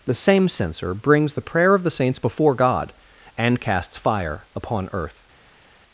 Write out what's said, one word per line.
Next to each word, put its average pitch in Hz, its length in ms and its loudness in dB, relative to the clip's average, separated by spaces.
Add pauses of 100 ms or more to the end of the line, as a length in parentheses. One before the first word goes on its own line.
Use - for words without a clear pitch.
The 135 80 -2
same 190 340 4
censer 90 460 -4
brings 147 400 2
the - 80 -6
prayer 180 340 2
of 185 80 -2
the 170 80 0
saints 127 280 -2
before 156 360 2
God 117 400 0 (420)
and 120 240 0
casts - 380 -2
fire 92 580 -4
upon 98 360 -6
earth. 87 300 -8 (720)